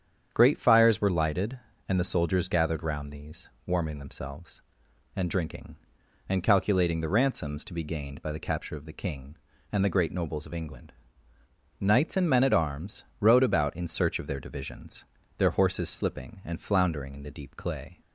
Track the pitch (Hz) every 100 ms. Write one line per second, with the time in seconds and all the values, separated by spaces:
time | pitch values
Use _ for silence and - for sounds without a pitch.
0 | _ _ _ - 123 - - 113 113 104
1 | 101 85 80 78 107 127 _ _ - 92
2 | 87 87 85 92 85 85 80 80 78 73
3 | 73 73 73 78 - _ - 90 80 73
4 | 69 - 69 73 82 - _ _ _ _
5 | _ - 90 92 78 - - - _ _
6 | _ _ - 95 92 98 - 92 87 82
7 | 78 101 135 - 76 76 - 82 76 80
8 | 71 69 78 76 - 78 - 78 76 -
9 | 95 69 67 76 _ _ _ 101 98 95
10 | 82 90 80 78 - 85 80 65 76 -
11 | _ _ _ _ _ _ _ _ 98 110
12 | 160 190 175 127 131 101 76 71 90 -
13 | - _ 104 127 127 90 73 - 87 -
14 | 85 - 76 69 67 69 67 58 - -
15 | - _ _ - 92 - 92 - 85 -
16 | 95 - 65 95 80 85 - 98 90 76
17 | 69 69 71 71 69 - 90 73 76 -
18 | _